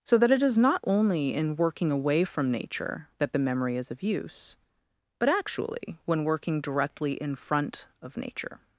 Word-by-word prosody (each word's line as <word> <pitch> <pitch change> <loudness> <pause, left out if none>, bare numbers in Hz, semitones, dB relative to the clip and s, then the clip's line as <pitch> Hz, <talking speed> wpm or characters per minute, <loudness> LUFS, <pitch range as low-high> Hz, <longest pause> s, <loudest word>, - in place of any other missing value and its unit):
So 235 - +6
that 235 +2 +6
it 270 +1 +6
is 265 -5 +3
not 260 +5 +5
only 195 -8 +2
in 155 0 -1
working 165 0 +1
away 145 +4 +3
from 145 -8 -1
nature 125 +6 -5
that 145 - 0
the 145 - +2
memory 125 -2 0
is 125 0 -6
of 125 +7 -10
use, 210 +1 -4 0.6
but - - +4
actually 425 - -2
when 165 -2 +1
working 155 0 -1
directly 140 +1 -1
in 140 +1 -5
front 145 +2 -3 0.2
of - - -14
nature. - - -7
155 Hz, 180 wpm, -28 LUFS, 140-200 Hz, 0.6 s, So